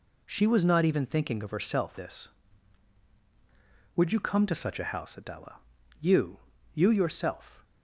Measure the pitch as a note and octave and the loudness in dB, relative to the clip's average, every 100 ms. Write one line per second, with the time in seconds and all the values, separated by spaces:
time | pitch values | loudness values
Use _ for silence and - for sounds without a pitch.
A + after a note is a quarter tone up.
0 | _ _ _ - G#3+ A3+ F3 E3+ D#3+ D3 | _ _ _ 0 2 4 4 4 4 0
1 | B2+ D#3 D#3 A2+ G#2 G#2 - C#3 B2 - | -2 -2 -2 -4 -4 -6 -2 -2 -4 -10
2 | F2+ - - _ _ _ _ _ _ _ | -14 -14 -16 _ _ _ _ _ _ _
3 | _ _ _ _ _ _ _ _ _ - | _ _ _ _ _ _ _ _ _ 0
4 | E3+ G#3+ - G3+ G3+ E3 G#2+ - F2 F2+ | 2 0 0 0 2 0 -4 -6 -6 -6
5 | D#2+ - - D#2+ - - _ _ _ - | -8 -14 -14 -14 -16 -20 _ _ _ -4
6 | E3 F3+ F#2 - _ _ _ D3+ G3 G#3 | 2 2 2 -8 _ _ _ 2 2 4
7 | E3+ - D#3+ - - - _ _ | 0 0 -4 -6 -18 -20 _ _